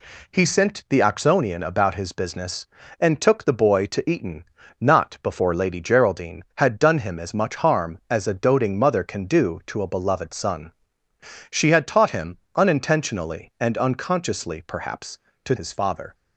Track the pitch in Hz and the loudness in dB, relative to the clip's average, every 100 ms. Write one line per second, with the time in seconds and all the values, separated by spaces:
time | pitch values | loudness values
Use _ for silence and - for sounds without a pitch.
0 | - - - - 175 - 202 - _ 135 | -20 -20 -4 2 2 4 0 -2 _ 4
1 | 104 - 147 185 110 85 85 92 98 95 | 4 4 2 2 0 -4 -4 0 0 0
2 | 92 - 90 90 90 - - _ - - | -8 -4 -6 -6 -8 -10 -14 _ -20 0
3 | 165 151 - 214 - 120 110 98 101 - | 2 4 4 4 0 4 4 4 2 -2
4 | 143 170 95 78 - _ - _ 120 151 | -4 -4 -6 -10 -16 _ -20 _ 4 4
5 | - - 104 - 90 85 92 90 87 123 | 2 -6 -8 0 0 0 -2 -4 2 4
6 | 113 87 85 85 - - 143 107 156 160 | 4 0 -10 -14 -16 0 0 4 2 2
7 | 101 82 85 107 107 - 160 117 85 85 | -4 -8 -6 -4 -4 0 2 2 -2 -10
8 | _ 117 104 95 127 135 110 98 139 110 | _ -2 -2 0 2 2 0 2 2 2
9 | - 101 95 165 104 82 - 110 92 95 | -4 -8 0 2 2 -2 -8 -6 -4 -2
10 | 92 92 85 - 104 82 82 _ _ _ | -2 -2 -4 -6 -6 -6 -12 _ _ _
11 | _ _ - - - - 156 165 147 214 | _ _ -20 -20 -10 0 2 2 2 2
12 | 220 101 82 98 _ - 196 143 - 156 | 2 0 -8 -12 _ 0 2 2 0 -2
13 | 139 98 82 82 - _ 117 113 127 127 | 0 -6 -6 -8 -12 _ -4 0 -2 -2
14 | - 180 175 - 85 80 - 85 67 - | -4 -4 -4 -6 -8 -10 -8 -10 -8 -10
15 | - - _ _ - 131 85 - 98 85 | -14 -18 _ _ -4 -4 -4 -4 -4 -4
16 | - _ _ | -12 _ _